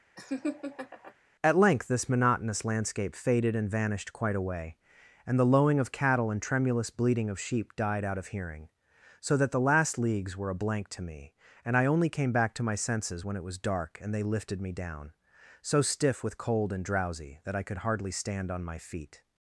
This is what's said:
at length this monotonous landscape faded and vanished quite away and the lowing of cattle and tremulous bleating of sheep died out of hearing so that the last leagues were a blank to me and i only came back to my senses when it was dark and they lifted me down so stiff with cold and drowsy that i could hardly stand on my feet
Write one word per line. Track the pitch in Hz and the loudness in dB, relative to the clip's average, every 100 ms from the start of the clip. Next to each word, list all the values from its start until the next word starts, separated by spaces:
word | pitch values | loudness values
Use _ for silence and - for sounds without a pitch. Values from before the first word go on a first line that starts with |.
| _ - - 262 302 285 277 277 262 - - _ _ _ | _ -20 -8 -4 -4 -6 -10 -10 -14 -16 -20 _ _ _
at | 156 160 | 4 6
length | 202 135 - | 6 4 0
this | 127 - | -2 2
monotonous | 123 123 120 110 104 | 4 4 2 -2 -4
landscape | 110 110 107 - 98 | -2 -2 -2 -4 -4
faded | - - 120 117 | -2 2 2 2
and | 110 104 | 0 0
vanished | 110 107 101 - | 0 0 -2 -6
quite | - 110 | -4 -2
away | 101 92 90 80 - _ - - _ | 0 -2 -4 -8 -14 _ -20 -20 _
and | - 127 | -2 4
the | 123 | 6
lowing | 135 147 147 | 6 6 4
of | 127 | 0
cattle | - 139 127 113 | 0 2 2 2
and | 107 | -2
tremulous | - 131 131 120 110 | 0 0 2 0 -2
bleating | - 123 120 107 | 0 2 2 0
of | 95 | -4
sheep | - 120 101 - | -2 -2 -2 -4
died | 104 104 | -2 -2
out | 101 95 | -2 -4
of | 90 | -6
hearing | 104 87 78 78 _ _ _ - _ | -6 -6 -10 -16 _ _ _ -20 _
so | - 143 | 0 2
that | 139 | 4
the | 131 | 4
last | 131 156 156 - | 4 4 4 0
leagues | 117 107 95 92 | 0 0 -2 -4
were | 98 | -4
a | |
blank | 90 104 107 95 | -2 -2 -2 -4
to | - | -10
me | 87 76 71 _ - - | -10 -10 -18 _ -20 -12
and | 117 123 | 0 2
i | 131 | 4
only | 160 170 | 4 2
came | - 131 | 2 2
back | 120 113 | 2 2
to | - | 0
my | 117 | -2
senses | 104 - 113 - 87 | -2 -2 -2 -2 -6
when | 98 101 | -4 -6
it | |
was | 87 90 | -6 -6
dark | 110 92 80 - | -2 -2 -4 -8
and | 101 | -4
they | 107 | -2
lifted | 104 107 - 95 | 0 -2 -4 -6
me | 95 | -6
down | 90 87 76 73 _ _ - - - | -6 -8 -8 -14 _ _ -20 -20 -16
so | - 147 | 0 2
stiff | 135 - 143 120 | 2 2 0 0
with | 110 - | -6 -4
cold | - 113 104 | 0 0 0
and | 95 | -2
drowsy | 90 98 90 82 71 71 | 0 0 0 -6 -10 -12
that | - 98 | -6 -6
i | |
could | 98 98 | -4 -4
hardly | 113 107 98 | -2 -2 -2
stand | - - 98 92 | -4 -4 -4 -4
on | 90 | -4
my | 85 82 | -6 -8
feet | - 90 71 - _ _ | -10 -10 -10 -18 _ _